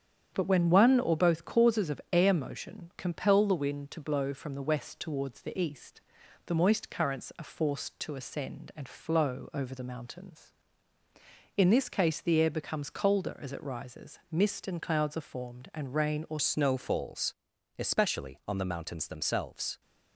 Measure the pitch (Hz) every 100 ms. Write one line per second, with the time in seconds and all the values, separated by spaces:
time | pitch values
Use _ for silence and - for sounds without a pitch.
0 | _ _ _ - 190 185 170 185 240 262
1 | - 156 175 165 - 233 233 226 160 139
2 | - 175 190 180 123 120 - - 170 -
3 | 175 165 208 202 208 170 143 143 143 -
4 | 143 143 139 139 156 135 139 151 - -
5 | - 143 135 - - 170 165 147 - -
6 | _ _ - - - 165 185 214 - -
7 | 147 135 - - 160 - 151 143 - _
8 | - 135 - 156 131 135 - - 131 -
9 | - 165 143 127 131 143 127 131 127 123
10 | 120 - - - - _ _ _ _ _
11 | _ _ - - _ - 180 240 - -
12 | 170 - - 160 160 151 - 147 143 -
13 | 202 202 - - 131 135 - 120 127 -
14 | - - _ 156 208 - - 170 - 156
15 | 151 160 - 131 123 123 127 - 139 143
16 | 151 151 156 151 - - 139 131 - 87
17 | 62 50 - _ _ _ _ - - -
18 | 208 - 69 67 - 98 92 85 80 85
19 | - 78 - 113 73 - - - _ _
20 | _